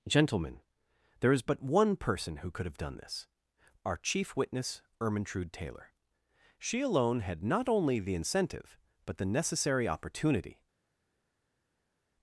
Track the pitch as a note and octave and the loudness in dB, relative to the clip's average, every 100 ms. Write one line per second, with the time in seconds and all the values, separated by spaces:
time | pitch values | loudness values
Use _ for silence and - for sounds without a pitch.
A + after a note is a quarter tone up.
0 | - C#3+ D3+ G#2 D#2+ - _ _ _ _ | 4 4 6 2 -2 -8 _ _ _ _
1 | _ _ A#2+ C3+ - C#3+ C3+ E3+ G#3+ G3 | _ _ 4 4 2 -4 2 4 4 2
2 | - F#2+ - D2+ F2 - E2+ - D2 - | 0 -2 -4 -6 -8 -6 -8 -6 -8 -8
3 | - - - _ _ _ _ _ G2+ F2 | -10 -12 -12 _ _ _ _ _ -6 -4
4 | - G3 G3 - - B2+ B2+ - _ _ | -2 -2 -2 -2 -2 -2 -6 -10 _ _
5 | A2+ G#2 G2+ G2 E2+ - D2+ - - _ | -2 -2 -2 -4 -6 -8 -10 -10 -20 _
6 | _ _ _ _ _ _ - A#3 C#4 D#3+ | _ _ _ _ _ _ -4 -2 2 4
7 | A#2 B2 F#2+ E2 G2+ G3 B3+ A3 D3+ A#2+ | 4 2 -2 -2 0 0 2 2 4 2
8 | F#2 F2 - F#3+ F#3 - - - _ _ | 0 -2 0 0 0 -4 -14 -20 _ _
9 | - - G2 A#2+ - D#3+ D3+ C3 A2 D#2+ | -10 -4 0 0 0 0 0 2 0 -2
10 | - - D3+ A2+ B1+ - _ _ _ _ | -6 0 2 2 -2 -16 _ _ _ _
11 | _ _ _ _ _ _ _ _ _ _ | _ _ _ _ _ _ _ _ _ _
12 | _ _ | _ _